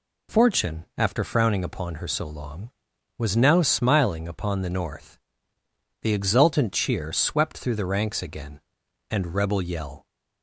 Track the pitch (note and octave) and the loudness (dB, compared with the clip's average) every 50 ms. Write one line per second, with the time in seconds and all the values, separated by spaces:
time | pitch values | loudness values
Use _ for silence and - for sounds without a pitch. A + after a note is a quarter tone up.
0 | _ _ _ _ _ _ - G#3+ A#3+ A#3+ - - - E2+ D#2+ D#2+ D#2+ _ _ - | _ _ _ _ _ _ 2 4 4 4 4 2 -2 -2 -4 -6 -10 _ _ -2
1 | A2+ G#2 - - G2 - - A#2 A2+ A2+ G#2 F#2+ F2+ E2 - - F2+ E2+ E2 D#2 | -2 0 0 -2 -4 0 2 2 2 4 2 0 -2 -4 -4 -6 -6 -6 -4 -6
2 | E2 D#2 - - E2+ D2+ D#2 D2+ D2 D2 D2 E2+ G#2 B2 _ _ _ _ _ _ | -6 -6 -4 -4 -6 -6 -6 -8 -10 -10 -10 -10 -12 -12 _ _ _ _ _ _
3 | _ _ _ - A#2 G#2 F#2 A2+ B2 C#3 D#3+ F3+ D#3+ - - - B2 A#2+ C#3 D3+ | _ _ _ -4 -2 2 4 4 6 6 6 4 4 2 0 2 2 4 4 4
4 | C3 G#2 E2+ D#2+ D#2+ E2+ E2 - - G#2 G2+ G2 F#2 F2 F2+ F#2 F2 D#2 D2 - | 4 2 0 -4 -6 -8 -6 -4 -2 -2 -2 0 -2 -2 -2 -2 -2 -4 -6 -12
5 | - - - _ _ _ _ _ _ _ _ _ _ _ _ _ _ _ _ _ | -16 -20 -20 _ _ _ _ _ _ _ _ _ _ _ _ _ _ _ _ _
6 | - A2 G#2+ G2+ G2 F#2+ G2+ B2 D3 E3 - D3+ B2+ G2 - - - - A#2+ F2+ | 0 0 0 0 0 2 4 6 6 6 4 2 0 0 -2 -4 -2 -2 -2 -2
7 | D2+ D#2 - - - - - D3+ D#3 - - - - B2+ A#2 G#2 G2 F2+ F#2+ G2+ | -4 -4 -4 -2 -4 -2 0 0 -2 -2 -4 -6 -4 -4 -2 -2 -2 -2 0 0
8 | G#2+ G#2+ - - F#2 D2+ D2+ D#2 D2 D2 D2 - _ _ _ _ _ _ _ _ | 0 -2 -4 -6 -8 -8 -8 -10 -10 -10 -12 -16 _ _ _ _ _ _ _ _
9 | _ _ A2+ G#2 F2+ F2 E2 G2 G2+ G2 G#2 G2 F2+ F2 F2 D#2+ D2+ C#2+ C#2 C2+ | _ _ -2 -2 -2 0 0 0 0 2 0 0 0 -2 -4 -4 -6 -8 -10 -14
10 | _ _ _ _ _ _ _ _ | _ _ _ _ _ _ _ _